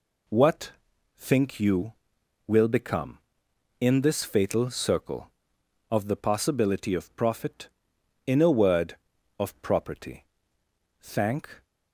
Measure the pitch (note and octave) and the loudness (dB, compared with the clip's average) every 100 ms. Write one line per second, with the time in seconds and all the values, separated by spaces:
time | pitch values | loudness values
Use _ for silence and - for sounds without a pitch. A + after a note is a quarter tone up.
0 | _ _ _ G#2+ D3 - - _ _ _ | _ _ _ 4 4 2 -16 _ _ _
1 | _ _ - C3+ C3+ - G#2 F#2 A2 _ | _ _ 0 2 2 0 0 2 -2 _
2 | _ _ _ _ - G#2+ A2+ A#2+ - F2 | _ _ _ _ 2 2 4 0 -2 -6
3 | C2+ A#1 _ _ _ _ _ _ B2 C3+ | -6 -16 _ _ _ _ _ _ 2 4
4 | C#3+ D3+ - G#2+ G2 A2 B2+ - - F2 | 2 -2 -2 0 2 0 -2 -4 -2 -2
5 | - B1+ - _ _ _ _ _ _ A2 | -2 -12 -12 _ _ _ _ _ _ -4
6 | G2+ G2+ A2 G#2 - C#3 G2+ F#2+ - F2 | -2 -4 -2 -2 -2 -2 -2 -2 -4 -6
7 | - - A2+ A2+ D3+ _ - _ _ _ | -6 -4 -4 -2 -10 _ -20 _ _ _
8 | _ _ - C3 E3+ B2 G2 F2 E2+ - | _ _ -2 2 4 4 4 2 -2 -10
9 | _ _ _ _ G2+ - - F#2 - - | _ _ _ _ -8 -8 -2 -2 -2 -12
10 | - B1 _ _ _ _ _ _ _ _ | -14 -16 _ _ _ _ _ _ _ _
11 | - - G#2 C#3+ - - _ _ _ | -8 -4 -2 -4 -10 -20 _ _ _